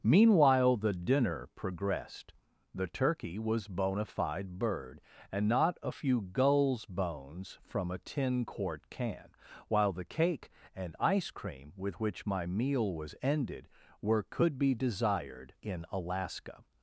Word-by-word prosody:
Meanwhile 145 - +8
the 105 -1 +1
dinner 95 - +1
progressed. 95 +1 -4 0.4
The 95 0 -2
turkey 125 - -1
was 110 -1 -1
bona 95 +2 -1
fide 90 0 -4
bird, 95 - -3 0.3
and 100 +2 0
not 145 +10 +4
a - - -2
few 130 -5 +1
gull's 130 +5 +3
bones 90 -2 -6
from 90 -3 -3
a 90 - -4
tin 125 -4 -1
quart 90 -9 -6
can, - - -5 0.4
while 105 -2 +3
the 90 -1 -7
cake 165 - 0 0.2
and 90 -4 -7
ice 195 -2 +2
cream 70 +2 -10
with 95 -2 -5
which 110 -1 -3
my 95 -4 -1
meal 110 0 0
was 75 -1 -8
ended, 140 0 -1 0.3
were 110 0 +2
could 165 - +1
be 135 0 +3
desired 100 - -1
in 90 -6 -5
Alaska. 95 -1 -5
105 Hz, 140 wpm, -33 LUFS, 90-130 Hz, 0.4 s, Meanwhile